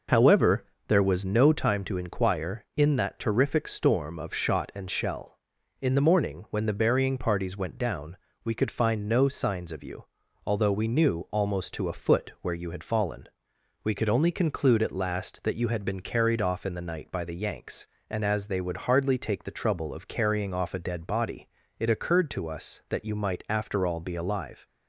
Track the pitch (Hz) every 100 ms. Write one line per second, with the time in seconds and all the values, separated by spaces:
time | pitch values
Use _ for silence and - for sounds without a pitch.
0 | - 117 127 190 104 101 _ _ - 104
1 | 95 92 98 110 143 151 127 101 95 92
2 | 90 - 113 85 80 107 _ - 147 135
3 | 98 - - 104 143 156 - - 143 95
4 | 73 82 82 - - 92 - 101 92 -
5 | 101 69 - _ _ _ _ _ 131 131
6 | 147 180 92 73 - 107 107 101 113 127
7 | 131 131 - 101 95 98 92 120 120 85
8 | 76 92 _ _ 113 110 - - 113 110
9 | 104 120 139 - 117 92 87 78 71 -
10 | - _ _ _ - 104 107 101 110 127
11 | 156 85 - 107 101 98 - - 92 -
12 | - 110 - - 90 87 85 85 - 113
13 | 92 58 65 _ _ _ _ _ 113 107
14 | 107 120 165 - 165 - 139 110 107 95
15 | 92 90 - - 110 90 113 110 98 95
16 | - 117 113 113 95 90 95 87 87 80
17 | - 90 87 85 104 71 - - - _
18 | _ 110 104 104 101 95 90 87 - 131
19 | 135 131 - 101 - - 113 90 78 73
20 | - - 107 107 101 90 87 92 90 87
21 | 85 110 110 65 - _ _ _ 113 110
22 | - 180 151 - 82 78 - - _ 98
23 | 107 104 101 92 - 107 - 101 90 82
24 | 85 85 87 104 69 53 _ _